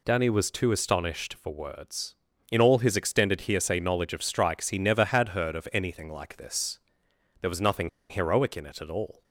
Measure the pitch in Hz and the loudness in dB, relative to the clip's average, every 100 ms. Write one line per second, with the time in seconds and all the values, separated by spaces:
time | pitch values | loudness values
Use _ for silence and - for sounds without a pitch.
0 | - 123 123 104 - - 123 104 - 92 | 0 2 4 2 0 0 0 2 2 0
1 | 85 78 - - - 76 73 73 73 - | 0 -6 -10 -10 -10 -8 -10 -12 -12 -10
2 | - _ _ _ _ 113 120 131 120 101 | -10 _ _ _ _ 6 8 8 4 2
3 | - - 101 95 - 98 - 90 90 90 | 0 2 2 0 0 0 2 0 0 0
4 | 85 82 - - 90 80 - 98 98 110 | -2 -4 -4 0 0 0 -4 0 2 2
5 | 104 127 113 92 80 80 - 104 92 82 | 4 2 0 -2 -4 -4 -4 -4 -4 -8
6 | 80 76 73 - - - - - _ _ | -12 -12 -14 -16 -8 -6 -6 -8 _ _
7 | _ _ _ _ 92 87 104 95 85 _ | _ _ _ _ -6 2 0 2 -6 _
8 | _ - 82 107 139 - 73 - 78 90 | _ -4 2 2 2 -4 -12 -14 -8 -8
9 | 104 - _ | -8 -12 _